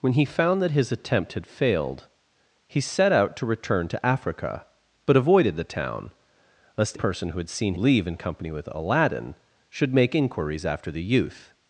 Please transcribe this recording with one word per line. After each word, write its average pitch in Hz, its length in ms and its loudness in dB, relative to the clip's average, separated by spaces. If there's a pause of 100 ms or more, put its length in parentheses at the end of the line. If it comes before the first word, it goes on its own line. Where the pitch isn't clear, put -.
When 131 120 2
he 143 120 4
found 175 360 0
that 180 100 0
his 143 200 0
attempt - 420 -2
had - 140 -8
failed, 76 600 0 (600)
he - 140 -2
set 190 300 2
out 104 260 4
to - 80 -4
return 110 440 0
to - 160 -6
Africa, 85 600 -2 (400)
but 139 100 6
avoided 135 400 6
the 82 80 -4
town, 57 480 -6 (640)
lest - 240 -2
person 92 360 -4
who 82 80 -6
had 85 120 -8
seen 101 280 -4
leave 107 300 2
in 82 100 -6
company 82 340 -8
with 76 220 -8
Aladdin 87 640 -2 (340)
should 135 240 -2
make 127 220 4
inquiries 85 500 -2
after 78 260 -4
the 80 120 -6
youth. 107 500 -2 (160)